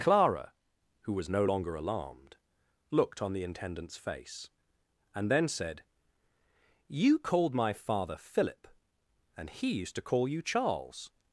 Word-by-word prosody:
Clara, - - +5 0.5
who 105 - -4
was 95 -1 -3
no 100 +2 +3
longer 95 -4 +1
alarmed, 70 -3 -6 0.5
looked - - +2
on 100 -2 -2
the 95 -1 -3
intendant's 85 -2 -8
face, - - -8 0.6
and 100 0 -2
then 155 +4 +5
said, 80 - -4 1.0
"You 270 - +5
called 175 - +2
my 115 -4 +2
father 100 -2 -2
Philip, - - -2 0.7
and - - -10
he 260 -1 -2
used 255 - -5
to - - -3
call 125 0 +1
you 155 +3 -2
Charles." 235 +8 -1
105 Hz, 140 wpm, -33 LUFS, -, 1.0 s, Clara